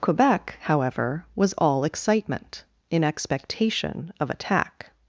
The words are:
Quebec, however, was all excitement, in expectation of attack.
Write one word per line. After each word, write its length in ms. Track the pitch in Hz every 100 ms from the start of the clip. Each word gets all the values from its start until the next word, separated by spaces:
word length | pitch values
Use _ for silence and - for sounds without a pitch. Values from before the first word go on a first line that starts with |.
Quebec, 560 | - 160 269 202 - -
however, 640 | - 151 127 120 120 156 - -
was 180 | 196 -
all 260 | 160 135
excitement, 800 | 147 - - 220 - 120 - - _ _ _
in 140 | 165
expectation 1080 | 151 156 - 135 - - 220 - - - 165 -
of 120 | 151
attack. 640 | - - 190 - _ - _